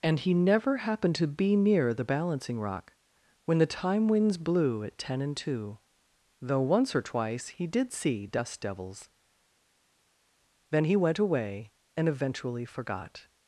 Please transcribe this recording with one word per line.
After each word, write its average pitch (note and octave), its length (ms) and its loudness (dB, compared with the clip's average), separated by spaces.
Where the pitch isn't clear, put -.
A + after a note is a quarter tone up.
And D#3+ 160 2
he F#3 140 0
never G#3 440 4
happened G#3+ 380 0
to E3 120 0
be F#3+ 280 2
near G3 380 4
the A#2+ 100 -2
balancing C#3 560 -2
rock G2 340 -6
when E3 140 4
the D#3+ 80 6
time G3+ 400 0
winds G#3+ 300 4
blew D#3+ 460 0
at - 140 -10
ten C3 240 -4
and C#3+ 160 -4
two, A2 400 -6
though C3+ 200 0
once F#3+ 340 2
or C3 60 4
twice A2+ 480 -4
he - 180 -6
did B3 260 -2
see A2 320 -2
dust A#2+ 380 -6
devils. F#2+ 480 -8
Then D#3 120 4
he F3 120 2
went E3 220 2
away A2 540 -2
and D#3+ 120 2
eventually C3 580 -4
forgot. - 640 -10